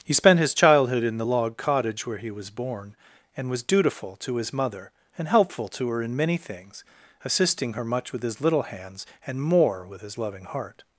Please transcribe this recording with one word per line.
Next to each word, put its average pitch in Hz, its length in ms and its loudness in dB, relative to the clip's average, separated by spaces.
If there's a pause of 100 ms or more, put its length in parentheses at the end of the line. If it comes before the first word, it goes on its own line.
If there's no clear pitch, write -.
He 156 100 -4
spent 180 260 8
his 160 160 0
childhood 135 480 6
in 113 140 0
the 113 80 -2
log 117 340 0
cottage 117 480 -2
where 113 120 -6
he 110 120 -8
was 101 200 -12
born, 104 460 -8 (400)
and 127 140 -6
was 123 120 -2
dutiful 147 600 2
to 123 160 -4
his 113 160 -4
mother, 107 380 -4 (260)
and 160 100 -6
helpful 180 420 2
to 123 200 -4
her 117 120 -2
in 117 140 -4
many 165 220 0
things, 95 460 -14 (420)
assisting 135 480 0
her 117 100 -6
much 120 280 -4
with 113 100 -6
his 113 180 -6
little 151 240 2
hands, 95 420 -12 (200)
and 131 160 -6
more 139 440 4
with 95 160 -14
his 104 160 -12
loving 98 280 -6
heart. - 380 -10 (160)